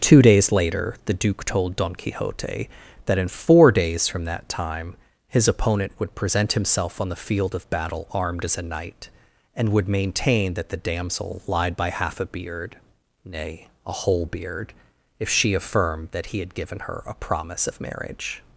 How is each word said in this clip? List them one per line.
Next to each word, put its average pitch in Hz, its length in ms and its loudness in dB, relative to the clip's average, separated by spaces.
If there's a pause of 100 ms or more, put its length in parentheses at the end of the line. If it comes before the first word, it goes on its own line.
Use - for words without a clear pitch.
Two 143 220 10
days 104 280 8
later 90 540 0
the 104 80 0
duke 98 320 -2
told 92 300 -2
Don 92 180 -4
Quixote - 760 -6 (360)
that 98 140 2
in 92 100 0
four 165 420 8
days 85 380 0
from 85 160 -4
that 82 240 -8
time 82 480 -6 (320)
his 117 180 2
opponent 107 520 0
would - 180 -6
present 104 380 0
himself 95 480 -2
on 92 80 -4
the - 140 -8
field 98 300 -2
of - 160 -8
battle 82 420 -4
armed 87 340 -2
as 82 100 -4
a 90 60 -6
knight, 82 480 -10 (440)
and 113 160 0
would 101 200 2
maintain 98 640 0
that 85 160 -6
the - 80 -6
damsel 87 680 -6
lied 87 300 0
by 87 140 -2
half 82 280 -4
a 92 80 -4
beard, 87 520 -10 (480)
nay 82 420 -10 (180)
a 92 60 -8
whole 87 340 0
beard, 87 460 -8 (460)
if 107 100 -6
she - 260 2
affirmed 82 580 0
that 87 160 -8
he 104 120 -6
had 90 140 -10
given 92 260 -8
her - 260 -10
a - 80 -12
promise - 540 -4
of - 140 -6
marriage. - 640 -10 (140)